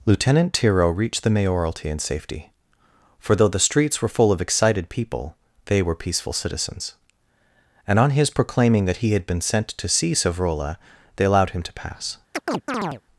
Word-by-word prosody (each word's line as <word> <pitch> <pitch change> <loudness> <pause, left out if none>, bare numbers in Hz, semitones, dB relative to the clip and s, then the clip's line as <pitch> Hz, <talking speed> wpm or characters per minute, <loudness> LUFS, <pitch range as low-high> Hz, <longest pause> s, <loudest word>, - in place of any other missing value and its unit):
Lieutenant 135 - +3
Tiro 95 - +3
reached 105 +7 -2
the 115 - +1
Mayoralty 90 -7 -1
in 75 0 -6
safety, - - -7 0.7
for - - +2
though 110 - +5
the 100 -1 -3
streets 150 +8 +3
were 115 - +1
full 110 -1 +3
of 95 -3 -1
excited 95 -2 +2
people, 115 +5 -7 0.3
they 100 -1 +2
were 85 -2 -2
peaceful 85 +1 -4
citizens, - - -5 0.9
and 100 +2 +3
on 135 +5 +5
his 145 0 +2
proclaiming 120 -5 +2
that 95 +6 -3
he 110 - +2
had 100 -3 -1
been 90 -2 -3
sent 110 +4 0
to - - -8
see 165 0 +2
Savrola 85 - -1 0.4
they 95 - +2
allowed 95 -2 +4
him 90 - -6
to 95 +2 -10
pass. - - -9
100 Hz, 170 wpm, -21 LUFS, 90-115 Hz, 0.9 s, though